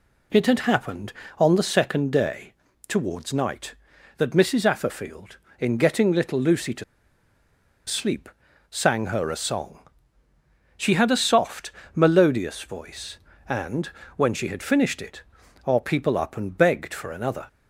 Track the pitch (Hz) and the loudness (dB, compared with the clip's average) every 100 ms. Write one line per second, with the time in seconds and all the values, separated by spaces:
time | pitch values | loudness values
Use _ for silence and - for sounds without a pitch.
0 | _ _ _ 214 202 240 - 202 - 90 | _ _ _ 2 4 2 2 0 -2 -10
1 | 107 - - - 160 185 - - - 147 | -12 -14 -20 2 4 4 4 2 2 0
2 | 139 135 87 - - _ _ _ - 202 | 0 2 0 -4 -16 _ _ _ -4 -2
3 | 107 87 78 139 117 69 - - _ _ | -2 -6 -4 -4 -2 -6 -14 -18 _ _
4 | - _ 139 165 185 254 202 147 - - | -20 _ 2 4 4 4 2 0 -4 -6
5 | 87 78 95 - _ _ 123 117 160 - | -12 -14 -20 -20 _ _ -2 2 2 4
6 | 208 170 160 135 139 165 - - - _ | 2 2 0 0 2 0 -2 -10 -12 _
7 | _ _ _ _ _ _ _ _ - - | _ _ _ _ _ _ _ _ -10 -4
8 | 220 - - _ _ _ _ - 165 113 | -4 -4 -8 _ _ _ _ -2 0 0
9 | 104 101 80 80 - 107 73 - _ _ | -2 -4 -4 -4 -6 -6 -8 -18 _ _
10 | _ _ _ _ _ _ _ _ - 175 | _ _ _ _ _ _ _ _ 0 2
11 | 233 254 - 226 185 - - - - - | 2 2 4 2 2 -10 -18 -20 -10 2
12 | 160 170 170 120 85 - - 90 80 - | 6 6 6 2 -4 -8 -12 -14 -14 -16
13 | - - _ _ - 120 82 135 170 - | -16 -18 _ _ -6 -6 -4 -6 -8 -14
14 | - - 135 107 - 98 - 285 240 - | -18 -2 -2 -2 -6 -8 0 2 2 -4
15 | - - _ _ _ _ - 123 - 147 | -12 -18 _ _ _ _ -2 0 0 -2
16 | 147 101 78 - 101 92 170 127 - - | 0 -2 -4 -6 -10 2 2 2 -8 -12
17 | 87 85 127 - - _ | -12 -6 -6 -8 -14 _